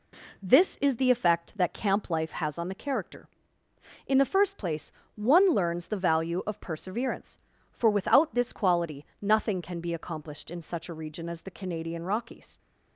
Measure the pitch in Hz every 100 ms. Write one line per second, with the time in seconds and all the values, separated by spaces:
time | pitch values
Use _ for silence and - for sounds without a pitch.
0 | _ - - - 185 269 381 - 277 240
1 | 254 240 170 170 - - 180 - 208 202
2 | - 160 160 - 156 160 175 190 285 247
3 | - - - _ _ _ _ _ - -
4 | - 269 269 381 403 - 180 156 - _
5 | _ - 214 320 392 240 175 170 - 202
6 | 175 160 165 170 - - - 156 - 196
7 | 262 190 - - _ _ _ _ 226 202
8 | - 240 320 240 240 - 190 175 165 143
9 | - _ 202 214 - 185 - 170 170 165
10 | - 160 151 147 - 175 - 170 - 160
11 | 156 151 170 170 - - 185 165 165 165
12 | 170 214 - - - - _ _ _